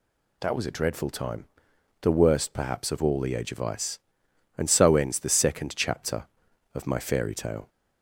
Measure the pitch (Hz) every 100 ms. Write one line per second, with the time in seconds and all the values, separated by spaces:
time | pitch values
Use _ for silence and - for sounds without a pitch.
0 | _ _ _ _ 90 - 92 - 80 -
1 | 73 - 64 55 - _ _ _ _ _
2 | 90 80 82 73 - - 65 62 - 73
3 | 78 69 65 62 58 62 58 50 - -
4 | _ _ _ _ _ - 82 - 87 76
5 | 69 - 71 - 76 - 73 - - -
6 | - 57 - _ _ _ _ - - 62
7 | - 67 55 52 57 53 52 _ _ _